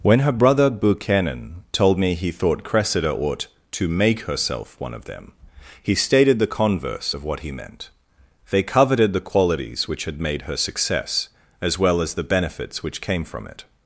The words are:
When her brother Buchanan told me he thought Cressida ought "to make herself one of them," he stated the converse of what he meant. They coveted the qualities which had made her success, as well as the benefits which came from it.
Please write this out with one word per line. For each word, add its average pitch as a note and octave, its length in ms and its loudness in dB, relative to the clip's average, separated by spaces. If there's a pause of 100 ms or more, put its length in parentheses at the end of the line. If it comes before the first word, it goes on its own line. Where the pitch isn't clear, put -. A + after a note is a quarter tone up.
When A2+ 180 6
her C#3+ 100 2
brother C3+ 400 4
Buchanan F#2 880 0 (100)
told F#2+ 280 4
me F#2 160 2
he E2+ 160 -2
thought D#2+ 320 0
Cressida F2 500 0
ought C2+ 320 -4 (280)
"to F#2+ 140 -2
make G#2 340 2
herself C#2+ 580 -6
one A#1+ 160 -8
of A1+ 100 -16
them," G1+ 300 -16 (480)
he G#2 120 0
stated C3+ 440 4
the G#2+ 160 0
converse D#2+ 600 -2
of C#2+ 120 -10
what D2+ 160 -4
he D#2 120 -10
meant. A1+ 380 -14 (640)
They G2 100 4
coveted A#2 520 4
the F#2 140 -4
qualities D#2 600 0
which D2+ 180 -6
had D2+ 160 -8
made D2+ 220 -4
her D2+ 120 -8
success, - 760 -4 (340)
as F2 160 -2
well F2+ 200 4
as E2 140 -2
the E2+ 100 -4
benefits E2+ 600 -4
which - 180 -8
came F2+ 220 -2
from A1 240 -12
it. - 160 -20 (240)